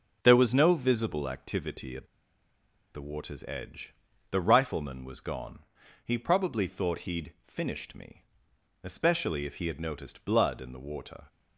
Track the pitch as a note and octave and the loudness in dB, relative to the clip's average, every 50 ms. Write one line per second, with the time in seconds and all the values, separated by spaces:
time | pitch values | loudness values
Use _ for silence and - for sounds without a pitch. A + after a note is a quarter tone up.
0 | _ _ _ _ _ B2 B2 B2 B2+ A2+ A#2+ C3+ D3+ F3 F3 D3 B2 C3 B2 A2 | _ _ _ _ _ 8 8 10 8 6 6 6 6 6 4 4 2 2 2 2
1 | A2+ F#2 D#2+ D2+ C#2+ C2 C2 - _ - - F#2 D2+ D#2 D2 - - C2+ B1+ C2 | 0 -2 -2 -4 -4 -4 -6 -8 _ -4 -4 -4 -4 -4 -8 -8 -10 -10 -10 -10
2 | B1+ _ _ _ _ _ _ _ _ _ _ _ _ _ _ _ _ _ _ D2+ | -12 _ _ _ _ _ _ _ _ _ _ _ _ _ _ _ _ _ _ -12
3 | C#2+ D2 D2 D2+ D2 - D2+ C2+ - - C#2+ C2+ A#1 A1 A#1+ - - - _ _ | -10 -6 -8 -8 -6 -8 -10 -10 -8 -8 -8 -8 -8 -10 -14 -16 -16 -16 _ _
4 | _ _ _ _ _ _ - G2 E2+ F#2+ A#2 B2+ C3 - - E2 D2 C#2 C2 C2 | _ _ _ _ _ _ -4 0 4 6 6 6 6 2 -4 -4 -4 -4 -8 -10
5 | B1+ C2 C2 - - - D2 B1+ A#1 A1 - D#2 _ _ _ _ - - - _ | -10 -10 -12 -8 -6 -6 -6 -6 -8 -10 -14 -18 _ _ _ _ -20 -20 -20 _
6 | _ - A#2+ A#2 - - F3 G3 F#3+ E3 B2 A2 F#2+ F2 - - G2 F2 E2 D#2 | _ -6 -6 -4 0 0 0 2 2 -2 0 0 -2 -2 0 -2 0 0 0 -2
7 | - - F2 E2+ D2+ D2 - _ _ _ - - E3+ C3 D2 - - - - G1+ | -4 -6 -4 -4 -6 -8 -16 _ _ _ -8 -6 -4 -4 -6 -8 -10 -14 -14 -18
8 | G1+ G1+ - - _ _ _ _ _ _ _ _ _ _ _ _ - F#2 - - | -18 -18 -20 -20 _ _ _ _ _ _ _ _ _ _ _ _ -8 -8 -6 0
9 | - E3+ E3+ - - G2 D#2+ D2 C#2+ C#2+ - - F2 E2 D2 C#2+ D#2+ D#2+ D2+ C#2+ | 2 2 2 2 0 0 -2 -2 -2 -4 -6 -4 -4 -4 -2 -2 -4 -6 -6 -6
10 | C#2+ C2 - - _ G2 G#2+ A#2 G2 D2 C2 A#1 C2 B1+ B1+ B1+ C2+ C#2+ D2+ C#2 | -8 -10 -12 -8 _ 2 4 4 4 2 0 -6 -10 -12 -12 -12 -10 -8 -8 -8
11 | - - - - - - _ _ _ _ _ | -10 -12 -16 -16 -18 -20 _ _ _ _ _